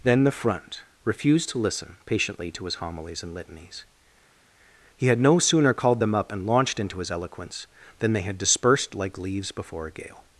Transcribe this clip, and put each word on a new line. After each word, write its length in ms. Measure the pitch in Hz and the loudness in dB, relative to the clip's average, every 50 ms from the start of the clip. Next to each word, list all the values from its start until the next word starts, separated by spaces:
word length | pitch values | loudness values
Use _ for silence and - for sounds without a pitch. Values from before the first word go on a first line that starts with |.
| - | 4
Then 200 | 123 120 131 139 | 4 4 6 4
the}' 80 | 139 | 4
front 500 | - - - 117 98 82 - - - - - _ _ _ _ | 2 2 -2 -2 -2 -2 -8 -14 -18 -18 -18 _ _ _ _
refused 440 | 117 104 - - 143 151 165 - - | -4 -4 0 2 4 4 4 2 -2
to 100 | - 127 | -4 -2
listen 360 | 107 95 - - - - 87 _ _ | -2 -2 -2 -4 -10 -14 -20 _ _
patiently 460 | - 113 98 - - 101 - 87 85 | -4 -2 -2 -2 -4 -6 -8 -10 -10
to 140 | - - 95 | -8 -8 -8
his 100 | 87 85 | -8 -8
homilies 480 | - 87 82 85 80 78 85 85 - - | -6 -8 -8 -8 -8 -10 -10 -10 -10 -10
and 100 | 85 85 | -10 -10
litanies; 520 | 90 82 - 85 80 80 90 - - - _ _ _ _ _ _ _ _ _ _ _ _ _ _ _ _ _ _ _ _ _ _ | -12 -12 -14 -16 -18 -18 -18 -18 -18 -18 _ _ _ _ _ _ _ _ _ _ _ _ _ _ _ _ _ _ _ _ _ _
he 100 | _ 127 | _ 2
had 140 | 127 120 117 | 2 4 6
no 180 | 127 139 165 175 | 6 6 6 6
sooner 340 | - - 170 160 147 131 | 4 4 4 6 6 4
called 280 | 123 - - 123 123 117 | 4 4 4 4 4 4
them 160 | 113 107 104 | 2 2 2
up 180 | 104 95 - | 0 -2 -2
and 160 | 104 98 92 | -6 -6 -2
launched 340 | 104 117 127 131 - - - | 2 4 4 2 2 -2 -4
into 180 | 104 92 - | -4 -4 -4
his 120 | 92 90 85 | -8 -6 -6
eloquence 580 | 87 85 90 85 - - 90 82 - - - _ _ - - - - _ | -6 -6 -6 -8 -10 -14 -14 -12 -14 -16 -16 _ _ -20 -20 -20 -8 _
than 120 | 113 110 | 0 0
they 100 | 110 104 | 0 0
had 160 | 87 101 101 | -2 -4 -6
dispersed 560 | 92 98 - - - - 123 135 139 - - - | -4 0 0 0 2 4 4 4 4 0 -8 -6
like 240 | 101 95 98 - | -6 -6 -6 -6
leaves 340 | 95 92 95 98 101 95 - | -8 -6 -4 -4 -4 -6 -6
before 340 | - 101 90 - - 82 80 | -10 -10 -12 -10 -10 -10 -10
a 60 | 80 | -10
gale. 340 | 78 - 69 - - - _ _ _ | -12 -14 -16 -16 -18 -20 _ _ _